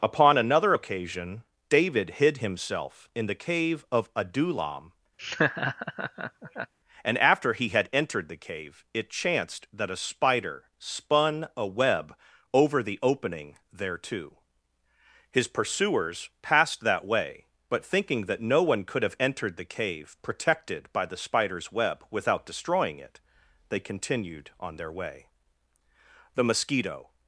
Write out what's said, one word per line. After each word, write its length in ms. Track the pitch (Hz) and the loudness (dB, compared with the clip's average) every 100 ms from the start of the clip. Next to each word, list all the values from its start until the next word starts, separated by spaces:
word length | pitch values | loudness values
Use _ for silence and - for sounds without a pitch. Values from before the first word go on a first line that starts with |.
Upon 320 | 110 - 147 143 | 4 8 8 8
another 360 | 117 151 202 | 6 4 6
occasion 720 | 156 - 95 90 92 87 110 _ _ _ | 2 0 -6 -4 -8 -8 -10 _ _ _
David 420 | 147 180 120 87 | 4 4 0 -2
hid 280 | - 151 143 | 4 2 4
himself 720 | 107 90 - 92 67 - - | -4 -4 -6 -6 -6 -12 -10
in 120 | 117 107 | -6 -4
the 80 | |
cave 500 | 101 - 170 165 156 - | -4 -2 0 0 -2 0
of 200 | 120 110 | 0 0
Adullam, 800 | 113 101 131 170 127 76 71 80 _ _ _ - - 151 - 131 - - - - - - _ - - - _ _ - | -4 -2 -2 0 0 -4 -6 -14 _ _ _ -12 0 0 2 -6 -6 -12 -8 -10 -8 -12 _ -18 -12 -14 _ _ -8
and 140 | - 117 | -4 4
after 360 | 143 190 127 | 4 4 2
he 160 | 110 117 | -2 0
had 180 | 107 98 | 0 2
entered 360 | 135 151 110 80 | -2 0 -4 -6
the 80 | 85 | -14
cave 480 | - 80 76 - _ | -12 -12 -12 -20 _
it 180 | 113 107 | -8 -6
chanced 560 | - 180 156 82 - - | -4 -2 -2 -4 -10 -16
that 180 | 104 98 | -8 -6
a 60 | 92 | -6
spider 680 | - - 135 123 90 69 _ _ | -10 0 2 2 -4 -12 _ _
spun 720 | - - _ 147 156 151 160 - | -12 -12 _ 2 4 -2 -8 -6
a 100 | 104 | -6
web 480 | 98 131 90 78 - _ _ _ | 0 2 0 -4 -20 _ _ _
over 300 | 131 147 143 | 4 4 2
the 180 | 107 101 | -2 0
opening 540 | 127 143 101 82 73 - _ | 0 0 -4 -8 -12 -20 _
thereto. 680 | 90 98 87 - 104 71 _ _ _ _ _ _ _ _ _ _ | -8 -8 -6 -8 -8 -8 _ _ _ _ _ _ _ _ _ _
His 160 | 127 117 | 0 2
pursuers 800 | - 107 - 202 131 82 87 - _ | -2 -2 0 2 2 -2 -6 -14 _
passed 400 | - 151 160 - | 4 4 4 2
that 240 | 110 90 95 | 0 0 2
way, 400 | 110 73 - _ _ _ | 0 0 -10 _ _ _
but 160 | - - | -4 0
thinking 400 | 190 196 123 98 | -2 0 -4 -2
that 160 | 98 | -4
no 200 | 113 147 | 2 2
one 220 | 175 110 | 4 0
could 180 | 92 131 | -2 -2
have 140 | 104 - | -2 0
entered 380 | 131 135 107 85 | -2 0 -6 -8
the 80 | |
cave 540 | 85 - 107 80 76 - | -12 -4 -4 -4 -12 -12
protected 680 | - - - 156 - 80 - | -10 -2 0 -2 -4 -10 -6
by 140 | 104 90 | -4 -4
the 100 | 90 | -8
spider's 560 | - 120 104 90 - | -2 0 0 -4 -6
web 320 | 107 107 76 - | -2 -2 -2 -8
without 360 | 107 117 95 - | -4 0 -2 -4
destroying 520 | - - 185 113 71 | -10 -2 0 0 -6
it, 220 | 65 - _ _ _ _ _ | -18 -20 _ _ _ _ _
they 100 | 101 | -8
continued 680 | - 98 - 131 92 78 71 _ | -6 -10 -4 -4 -4 -12 -18 _
on 160 | 90 80 | -12 -10
their 160 | 82 | -10
way. 360 | 85 82 71 _ _ _ _ _ _ _ _ _ - _ | -8 -10 -12 _ _ _ _ _ _ _ _ _ -20 _
The 100 | - | 0
mosquito 640 | 120 110 - 135 95 67 - _ | 2 0 0 -2 -2 -8 -16 _